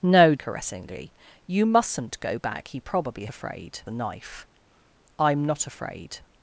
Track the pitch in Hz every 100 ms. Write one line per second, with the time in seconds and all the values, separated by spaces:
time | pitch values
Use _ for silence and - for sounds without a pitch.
0 | 180 185 165 143 - 110 - 92 - -
1 | - _ - - - 185 226 226 233 -
2 | 117 - 92 110 117 - - 131 - 185
3 | 143 107 101 - - - - - - 117
4 | 110 92 - - - _ _ _ _ _
5 | _ - 151 143 147 147 - - - -
6 | 85 - - _